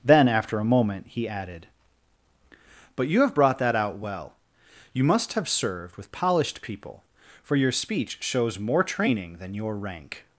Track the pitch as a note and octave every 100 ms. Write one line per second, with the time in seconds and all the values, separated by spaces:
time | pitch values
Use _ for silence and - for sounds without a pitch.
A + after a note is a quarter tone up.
0 | B2+ D3+ B2 A2 - G#2+ A2 B2+ G#2+ F#2+
1 | - - A2 G#2 F#2 E2+ - _ _ _
2 | _ _ _ _ _ - _ - - -
3 | C3 E3 C4+ D3 C3+ B2+ B2 A2+ G#2 F#2+
4 | G#2 F#2+ C#2+ _ _ _ _ - - B2+
5 | C#3 A3 - A3+ D#3+ - A2+ F2+ F2+ -
6 | - - F#3 F3 D3 - - G2 - -
7 | _ _ - - - C#3+ C3 - - G#3+
8 | G#2+ - - B2+ A#2 G2 G#2 D3+ F3+ -
9 | G3 A2 F2 F2 F#2 G2+ A2 G#2 G2+ E2+
10 | C#2 - _